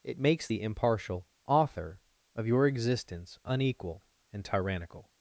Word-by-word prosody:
It -, -, -8 dB
makes 150 Hz, +4 st, +3 dB
the 110 Hz, -2 st, -2 dB
impartial 110 Hz, -4 st, -1 dB, 0.2 s
Author 140 Hz, -8 st, +2 dB, 0.3 s
of 115 Hz, -1 st, -4 dB
your 130 Hz, +4 st, +6 dB
existence 115 Hz, -9 st, -2 dB
unequal 130 Hz, -10 st, -2 dB, 0.3 s
and 100 Hz, -1 st, -9 dB
tyrannical. 95 Hz, -3 st, -4 dB
115 Hz, 125 wpm, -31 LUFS, 95-130 Hz, 0.3 s, your